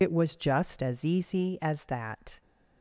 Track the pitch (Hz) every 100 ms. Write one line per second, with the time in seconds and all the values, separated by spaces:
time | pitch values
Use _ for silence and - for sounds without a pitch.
0 | 190 165 165 - 147 135 180 - 131 123
1 | 156 185 175 185 185 180 160 147 - 123
2 | 113 110 - - _ _ _ _